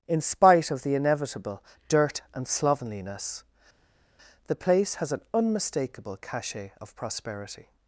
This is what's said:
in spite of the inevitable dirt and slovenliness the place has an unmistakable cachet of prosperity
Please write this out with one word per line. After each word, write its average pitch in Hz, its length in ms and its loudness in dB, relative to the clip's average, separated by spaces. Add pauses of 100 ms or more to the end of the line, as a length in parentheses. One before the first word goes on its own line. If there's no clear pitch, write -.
in 160 140 2
spite 175 500 6
of 135 120 -4
the 139 120 0
inevitable 139 680 -2 (240)
dirt 151 340 2 (120)
and 131 140 -8
slovenliness 104 960 -4 (1040)
the 151 80 -2
place 185 400 2
has 147 160 -6
an 143 100 -4 (120)
unmistakable 170 840 -2
cachet 107 540 -10 (100)
of - 140 -18
prosperity 104 760 -10 (180)